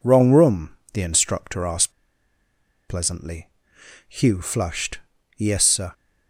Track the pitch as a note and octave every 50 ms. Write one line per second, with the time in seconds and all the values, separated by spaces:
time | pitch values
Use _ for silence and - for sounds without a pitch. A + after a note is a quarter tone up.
0 | - A#2+ B2+ B2+ B2+ B2 C3 D3+ E3+ C#3+ G#2 E2+ D#2 - - _ _ - - G#2+
1 | F#2 E2 E2 - - - F#2+ F2 _ - - F#2+ F2 F2 E2 F2 - - _ _
2 | _ _ _ _ _ _ _ _ _ _ _ _ _ _ _ _ _ _ - F2
3 | E2+ - F2+ E2 - E2 E2+ E2 - _ _ _ _ _ _ _ - - - -
4 | _ _ - - - B2 G2+ F2 E2+ - - A#2 F#2+ E2 - - - - - -
5 | _ _ _ _ _ _ _ _ G#2+ G#2 G2+ F#2+ - - - - F#2+ F2+ - _
6 | _ _ _ _ _